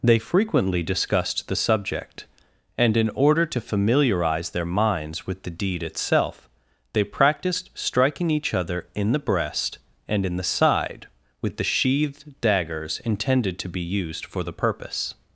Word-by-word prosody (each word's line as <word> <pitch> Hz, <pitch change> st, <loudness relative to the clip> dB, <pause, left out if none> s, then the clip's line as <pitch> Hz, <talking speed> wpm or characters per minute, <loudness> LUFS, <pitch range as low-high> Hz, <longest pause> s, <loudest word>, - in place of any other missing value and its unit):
They 115 Hz, -1 st, +7 dB
frequently 115 Hz, -, +1 dB
discussed 95 Hz, +2 st, 0 dB
the -, -, -2 dB
subject; 110 Hz, -3 st, -1 dB, 0.5 s
and 115 Hz, -2 st, +4 dB
in 110 Hz, -1 st, +3 dB
order 150 Hz, +7 st, +4 dB
to 125 Hz, -6 st, -3 dB
familiarize 100 Hz, -, +2 dB
their 85 Hz, -1 st, -3 dB
minds 85 Hz, -4 st, -1 dB
with 95 Hz, 0 st, -6 dB
the 90 Hz, -, -6 dB
deed 90 Hz, 0 st, -3 dB
itself, 80 Hz, -6 st, 0 dB, 0.4 s
they 105 Hz, -, +3 dB
practiced 155 Hz, -, +1 dB
striking 145 Hz, +6 st, +1 dB
each 150 Hz, 0 st, 0 dB
other 90 Hz, -1 st, -2 dB
in 105 Hz, +1 st, 0 dB
the 150 Hz, +3 st, +1 dB
breast 140 Hz, -, -1 dB, 0.3 s
and 100 Hz, -2 st, 0 dB
in 90 Hz, -1 st, -2 dB
the 90 Hz, -, -1 dB
side -, -, +2 dB, 0.3 s
with -, -, -4 dB
the -, -, -1 dB
sheathed 145 Hz, +1 st, 0 dB
daggers 85 Hz, -8 st, 0 dB
intended 105 Hz, -3 st, 0 dB
to 90 Hz, -, -5 dB
be 90 Hz, +1 st, -4 dB
used 85 Hz, -2 st, -3 dB
for -, -, -5 dB
the -, -, -7 dB
purpose. -, -, -2 dB
105 Hz, 150 wpm, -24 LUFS, 90-135 Hz, 0.5 s, They